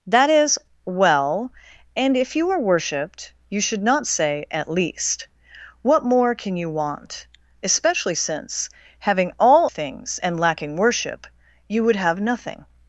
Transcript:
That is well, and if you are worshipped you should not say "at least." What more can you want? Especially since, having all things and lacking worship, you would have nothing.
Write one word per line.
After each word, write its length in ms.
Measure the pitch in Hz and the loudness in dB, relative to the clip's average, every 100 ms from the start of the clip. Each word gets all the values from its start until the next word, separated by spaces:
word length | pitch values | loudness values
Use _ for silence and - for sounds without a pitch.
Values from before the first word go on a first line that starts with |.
| - | 2
That 240 | 233 285 | 4 6
is 260 | 311 294 - _ _ | 4 4 -2 _ _
well, 680 | - 185 185 147 139 180 254 - - - _ | -8 2 4 4 2 -2 -6 -14 -20 -20 _
and 220 | - 269 254 | -2 0 2
if 180 | 254 | 0
you 140 | 302 339 | -2 0
are 100 | 370 | 0
worshipped 760 | 214 170 - 143 160 - - _ _ | 2 2 0 -6 -6 -12 -20 _ _
you 120 | 202 | -4
should 220 | 202 214 | -4 -2
not 240 | 208 285 - | 0 0 -2
say 380 | - 151 147 - | -2 -2 -2 -6
"at 180 | 160 - | -8 -4
least." 600 | 170 175 - - - - _ _ - - _ | -2 -2 -4 -6 -6 -10 _ _ -20 -20 _
What 200 | 240 311 | 2 2
more 300 | 247 254 240 | 4 2 2
can 240 | 240 202 180 | -2 -6 -6
you 140 | 165 | -4
want? 560 | 156 147 143 - - - _ _ _ | -4 -6 -6 -14 -18 -18 _ _ _
Especially 540 | 190 - 320 349 - | -4 0 0 -2 -4
since, 520 | 165 - 151 - - - _ - _ | -4 -4 -6 -8 -10 -10 _ -20 _
having 340 | - 190 180 - | -2 0 0 2
all 300 | 226 302 320 | 6 6 4
things 540 | - 143 - - - | -2 -10 -10 -12 -6
and 180 | 180 170 | -4 0
lacking 360 | 170 160 147 156 | 0 -2 -6 0
worship, 520 | 226 226 139 - - _ _ _ _ | 0 0 -6 -10 -18 _ _ _ _
you 160 | 214 | 0
would 140 | 226 208 | 0 2
have 220 | 175 175 | 0 0
nothing. 460 | 214 247 - - - _ | -2 -4 -8 -16 -20 _